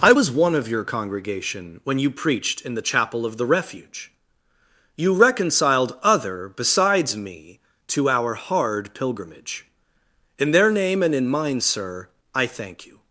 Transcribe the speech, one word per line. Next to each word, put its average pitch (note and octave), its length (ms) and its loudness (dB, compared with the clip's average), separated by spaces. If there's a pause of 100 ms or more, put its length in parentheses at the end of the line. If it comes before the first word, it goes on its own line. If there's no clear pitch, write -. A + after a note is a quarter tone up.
I G#3 100 8
was B3 200 6
one E3 240 2
of B2+ 140 0
your A2+ 160 -2
congregation G2 960 -6
when C3+ 160 -2
you C#3 100 2
preached C3+ 520 -2
in B2 160 -8
the A2 60 -4
chapel A#2 440 -2
of A2 100 -6
the A#2+ 100 0
Refuge - 680 -4 (840)
You F3+ 180 0
reconciled E3+ 920 4
other G2 500 0
besides F#3 640 0
me F2+ 420 -12 (300)
to C#3 200 0
our A#2+ 260 2
hard G#2+ 600 -2
pilgrimage. G#2 720 -8 (720)
In D3 140 0
their G3 180 6
name F#3+ 320 0
and E3 140 2
in C3 120 0
mine, C#3 340 -2
sir, F#2 480 -6 (260)
I C3 100 2
thank G2 400 -12
you. - 140 -20 (120)